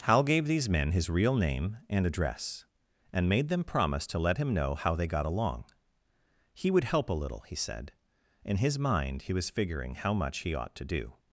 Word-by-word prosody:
Hal 135 - +8
gave 155 +1 +4
these 155 -5 +2
men 80 -4 +2
his 85 -2 +1
real 110 +10 +4
name 85 - 0
and 100 -3 +2
address, 80 - -2 0.5
and 90 -1 +1
made 135 +10 +3
them 175 -1 +1
promise 75 - 0
to - - -3
let 85 - +2
him 140 -5 0
know 70 -6 0
how 80 +3 0
they 85 0 -1
got 80 -2 -1
along. 80 - -2 0.9
He 185 - 0
would 185 -1 +5
help 150 -7 +1
a 75 - -1
little, 65 -3 -7
he - - -13
said; - - -4 0.5
in 100 - -2
his 140 +7 +2
mind 75 - 0
he 95 - -4
was 90 0 0
figuring 80 - -3
how 100 +1 -1
much 75 -10 -1
he - - -3
ought - - -6
to - - -9
do. 65 +2 -5
90 Hz, 210 wpm, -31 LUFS, 75-130 Hz, 0.9 s, Hal